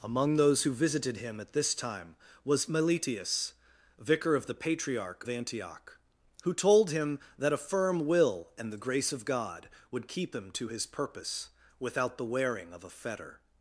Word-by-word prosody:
Among 130 +7 +2
those 145 -2 +6
who 150 - +2
visited 150 -4 +1
him 115 -3 -8
at 105 - -13
this 150 0 +3
time 95 -9 -7 0.3
was 140 0 +3
Meletius, 160 -6 +1 0.5
vicar 160 0 +3
of 135 - -2
the 120 - -5
Patriarch 135 - -3
Antioch, 120 -2 -7 0.4
who 180 +1 +1
told 205 +1 +7
him 145 -2 -1 0.2
that 145 +2 +2
a 145 - +3
firm 185 +1 +1
will 165 - +3
and 115 -2 -7
the 105 - -9
grace 130 +6 0
of 130 -7 -7
God - - -3 0.2
would 125 -2 -6
keep 180 -1 -5
him 95 - -8
to 120 -3 -4
his 115 -3 -2
purpose - - -5 0.3
without 125 0 -2
the 125 - -4
wearing 120 -7 -2
of 85 - -15
a - - -15
fetter. - - -10
135 Hz, 170 wpm, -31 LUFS, 115-155 Hz, 0.5 s, told